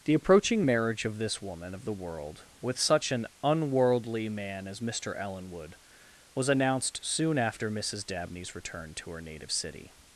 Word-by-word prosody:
The 150 - +4
approaching 195 +7 +6
marriage 115 -3 +2
of 110 -1 -4
this 110 -2 -2
woman 90 -1 -10
of 95 - -12
the 110 - -4
world 85 -6 -9 0.2
with 125 +2 -3
such 155 -2 +5
an 120 -4 -1 0.2
unworldly 125 -7 +3
man 100 -2 -7
as 100 +4 -10
Mister 115 -1 -4
Ellenwood 95 -3 -9 0.6
was 130 0 0
announced 130 -2 +3
soon 160 -1 +1
after 115 -2 0
Missus 105 -1 -3
Dabney's 90 -2 -8
return 85 -2 -10
to 85 - -9
her 80 -1 -10
native 80 -2 -11
city. - - -3
110 Hz, 165 wpm, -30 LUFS, 95-130 Hz, 0.6 s, approaching